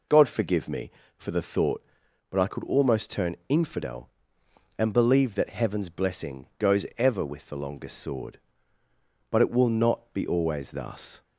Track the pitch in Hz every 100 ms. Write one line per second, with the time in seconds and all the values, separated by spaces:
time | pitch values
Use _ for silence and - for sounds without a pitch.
0 | _ 151 143 - 85 85 73 69 58 _
1 | _ _ - 87 - - 78 - _ _
2 | _ _ _ 95 92 - - 135 131 110
3 | - - 87 - _ 151 165 90 69 60
4 | 60 _ _ _ _ _ _ - 110 110
5 | 117 135 131 98 - 98 113 104 92 -
6 | 95 - 78 67 65 _ 101 101 85 -
7 | 131 104 73 71 - 71 69 71 69 -
8 | 78 67 57 - _ _ _ _ _ _
9 | _ _ _ 110 117 120 123 113 117 -
10 | _ 98 - 87 85 73 67 69 57 -
11 | - - _